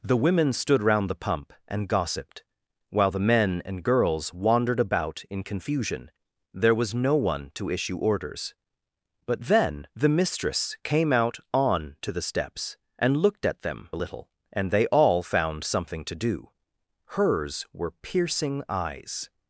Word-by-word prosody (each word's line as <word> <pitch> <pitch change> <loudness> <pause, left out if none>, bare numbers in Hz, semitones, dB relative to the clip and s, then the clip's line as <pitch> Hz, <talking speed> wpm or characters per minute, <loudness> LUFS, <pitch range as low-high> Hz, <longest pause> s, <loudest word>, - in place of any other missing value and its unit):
The 125 - +3
women 160 +2 +4
stood 135 +2 +3
round 105 -2 +3
the 90 - -7
pump 75 -4 -4
and 100 0 -4
gossiped, 90 -4 -2 0.5
while 100 -1 +3
the 95 +1 -1
men 105 -7 +4
and 95 -2 -7
girls 80 - +2
wandered 120 +6 +2
about 85 -9 0
in 95 -1 -6
confusion; 105 +6 -4 0.4
there 115 0 +5
was 115 0 -1
no 130 +4 +3
one 80 - -1
to - - -5
issue 90 - -2
orders. 105 -2 -2 0.7
But - - -1
then 75 -1 +2
the 150 - +4
mistress 180 - +1
came 150 -1 +2
out 115 -1 +3 0.2
on 90 - +1
to - - -4
the - - -4
steps - - -4 0.2
and 130 +4 +3
looked 205 +6 +2
at - - -1
them - - -7
a - - -7
little, - - -8 0.2
and 95 -2 -3
they - - +5
all 90 0 +5
found 80 -3 -1
something 80 -3 -3
to 85 - -6
do. 110 -1 -3 0.6
Hers 75 -1 +1
were - - -5
piercing 150 -6 -1
eyes! 85 -8 -5
105 Hz, 155 wpm, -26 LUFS, 90-130 Hz, 0.7 s, there